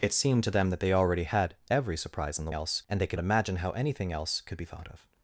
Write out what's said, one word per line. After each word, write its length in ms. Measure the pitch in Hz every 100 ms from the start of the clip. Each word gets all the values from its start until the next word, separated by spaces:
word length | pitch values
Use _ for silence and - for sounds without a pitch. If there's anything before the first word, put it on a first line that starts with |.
It 120 | -
seemed 300 | - 139 123
to 60 | 107
them 200 | 101 95
that 80 | 90
they 140 | 95
already 300 | 95 90 87
had 320 | 85 107 87 - _
every 260 | 131 120
surprise 440 | 80 - - 76 73
in 60 |
the 60 | 78
else, 280 | 76 78 - -
and 120 | 101
they 80 | 95
could 100 | 85
imagine 380 | 90 110 104 92
how 160 | 92
anything 400 | - 143 131 92
else 280 | 78 78 -
could 180 | - 85
be 60 |
thought 240 | 85 78 80
of. 220 | 73 _ _